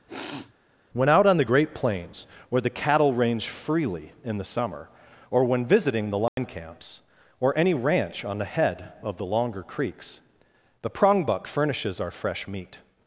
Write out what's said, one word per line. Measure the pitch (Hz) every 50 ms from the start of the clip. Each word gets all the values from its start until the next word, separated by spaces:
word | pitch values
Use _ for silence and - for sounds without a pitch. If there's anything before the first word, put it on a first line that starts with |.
| _ _ - - - - 147 135 - - _ _ _ _ _ _ _ _
When | - 117 131 143
out | 151 175 202
on | 196 185 165
the |
great | 135 113 123 143 156 - -
plains, | - - 123 101 90 85 85 - - - - - - - _
where | 120 127
the | 110 120
cattle | - - - 147 143 156 151 143 123
range | 120 120 117 117 113 -
freely | - - - - - 156 170 156 113 90 80 76 76 - - -
in | 120 107
the | 101 92
summer, | - - 117 120 104 82 73 80 - - - - - - - - _
or | 104 123 131
when | 123 127 123 123
visiting | 120 185 226 - 147 113 110 104 104
the | 101
line | 101 110 117 _ - 127
camps, | - - 90 82 80 85 - - - - - _ _ _ _ _ _ _ _
or | 127 135 -
any | 151 170 190 175
ranch | 127 117 143 180 160 101 87 - - -
on | 107 101
the | 104 104
head | 98 - 156 160 110 85 - 90 95 - -
of | 110 110 92
the | - 104
longer | 90 104 113 120 120 101 95
creeks, | 87 - - - 143 98 - - - - - - _ _ _ _ _ _ _ _ _ _ _ _
the | - 113
prongbuck | - - 208 196 202 196 156 120 101 92 -
furnishes | - - 147 147 151 127 - - 107 92 -
our | 95 87
fresh | - - - 101 87 - -
meat. | - 98 98 90 - - - _ _ _ _ _